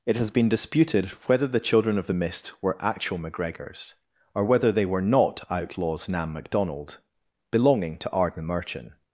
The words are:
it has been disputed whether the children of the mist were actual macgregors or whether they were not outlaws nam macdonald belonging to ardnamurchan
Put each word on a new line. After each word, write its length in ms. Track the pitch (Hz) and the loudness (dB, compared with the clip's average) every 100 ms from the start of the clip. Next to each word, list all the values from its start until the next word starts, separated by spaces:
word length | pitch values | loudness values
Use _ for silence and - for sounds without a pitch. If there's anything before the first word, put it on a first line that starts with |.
it 120 | - 113 | -2 0
has 140 | 107 | 0
been 180 | 123 113 | 2 4
disputed 600 | 110 - 151 160 101 92 - - | 2 2 2 4 2 -2 -8 0
whether 180 | 127 | 2
the 140 | 139 120 | 2 0
children 380 | - 113 110 101 | 4 4 4 0
of 80 | 90 | 0
the 60 | |
mist 420 | 90 85 - - - | -2 -2 -4 -8 -4
were 160 | 95 - | -4 0
actual 380 | 104 110 - 90 | -2 -2 -6 -6
macgregors 800 | 82 - 85 - 73 - - - _ _ _ | -6 -6 -6 -6 -14 -12 -14 -16 _ _ _
or 120 | 104 101 | -2 2
whether 260 | 123 120 | 4 4
they 140 | 104 95 | 2 2
were 160 | 92 | 0
not 420 | 98 131 104 - - | 4 4 4 0 -6
outlaws 580 | 90 85 - 85 80 - | -6 -4 -4 -4 -4 -4
nam 240 | 90 80 | -4 -4
macdonald 680 | 78 71 107 92 71 76 - _ _ _ _ _ | -8 -4 -2 -2 -4 -12 -16 _ _ _ _ _
belonging 460 | 113 131 127 82 80 | 2 4 2 -2 -6
to 120 | - | -4
ardnamurchan 800 | 92 87 80 80 87 - - 58 - _ | 0 0 -2 -4 -4 -4 -12 -14 -20 _